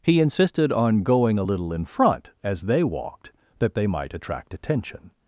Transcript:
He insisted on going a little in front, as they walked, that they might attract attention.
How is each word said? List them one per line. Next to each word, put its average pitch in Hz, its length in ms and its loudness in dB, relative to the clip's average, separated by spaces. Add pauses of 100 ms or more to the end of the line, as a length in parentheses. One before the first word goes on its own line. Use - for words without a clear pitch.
He 170 180 4
insisted 156 520 2
on 113 320 2
going 120 340 2
a 101 60 -2
little 92 320 -2
in 85 120 -4
front, - 460 0 (120)
as 98 200 -6
they 123 200 0
walked, - 480 -6 (280)
that 110 160 0
they 104 120 0
might 73 260 -4
attract - 400 -10
attention. - 580 -6 (160)